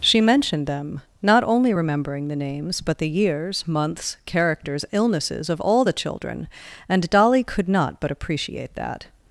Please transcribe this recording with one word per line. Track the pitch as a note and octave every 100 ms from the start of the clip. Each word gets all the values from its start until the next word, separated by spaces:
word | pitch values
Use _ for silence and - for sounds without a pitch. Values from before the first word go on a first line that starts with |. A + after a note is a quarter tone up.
She | - A3+
mentioned | A3 C4+ - D3+
them, | C#3+ C#3+ D3 C#3 - _
not | G3+ A3+
only | B3 A#3 B3+
remembering | F#3 E3 D3 C#3 C#3 D3
the | D3
names, | C#3 C#3+ D#3+ -
but | - D#3
the | D#3
years, | E3 G3+ D3 F3 F#3+ -
months, | D#3 D3+ D#3+ - -
characters, | - F3 E3+ D#3 - C#3+ -
illnesses | G3+ A#3 E3+ - - D#3
of | D#3+
all | - A#3
the | A#3
children, | - D#3 - - - - - - - -
and | F#3 E3+
Dolly | G3+ A3+ C4
could | A#3+ - F#3
not | F#3+ C#3+ D2
but | C#3+
appreciate | C#3+ - D3+ - B2 B2
that. | - A#2+ - - _ _